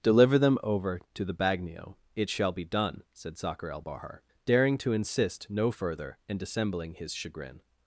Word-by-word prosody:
Deliver 125 +5 +9
them 140 -2 +6
over 95 -4 -1
to 100 - -4
the 95 0 -4
bagnio." 95 0 -2 0.2
"It 105 -3 -1
shall 100 -3 +1
be 90 -1 -7
done," 105 +5 -2
said - - -12
Sakr - - -6
el - - -8
Bahr, - - -12 0.2
daring 130 +3 +5
to 130 -4 0
insist 105 -1 -1
no 110 +3 +2
further 85 -8 -6
and 100 - -4
dissembling 95 -4 -3
his - - -8
chagrin. 65 -2 -9
100 Hz, 175 wpm, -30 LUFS, 90-115 Hz, 0.2 s, Deliver